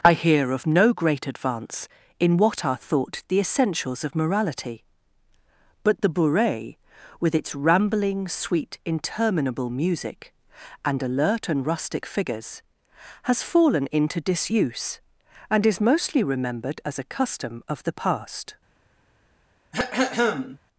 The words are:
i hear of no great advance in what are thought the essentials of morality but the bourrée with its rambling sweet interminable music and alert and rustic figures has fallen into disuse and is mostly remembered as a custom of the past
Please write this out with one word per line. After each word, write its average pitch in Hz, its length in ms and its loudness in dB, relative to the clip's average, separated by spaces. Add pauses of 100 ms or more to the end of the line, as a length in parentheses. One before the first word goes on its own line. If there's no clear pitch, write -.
i 170 100 8
hear 151 360 4
of 131 160 -2
no 180 300 6
great 151 320 0
advance - 600 -6 (320)
in 175 180 4
what 208 280 2
are 131 120 0
thought - 500 -2
the 185 120 2
essentials 180 640 -2
of 147 120 -6
morality 160 680 -2 (1000)
but 208 180 2
the 190 80 2
bourrée 151 680 0 (420)
with 165 160 2
its - 180 -2
rambling 196 720 2
sweet - 560 -4
interminable 151 840 -2
music 143 640 -4 (500)
and 139 200 0
alert 143 460 0
and 139 140 0
rustic 156 440 -4
figures - 560 -6 (640)
has 247 140 0
fallen 254 480 4
into 151 280 2
disuse 180 840 -2 (500)
and 214 160 4
is 208 120 2
mostly 220 440 2
remembered 127 640 -2
as - 120 -4
a - 120 -8
custom 117 580 -4
of - 160 -6
the 160 100 -4
past - 640 -4 (2250)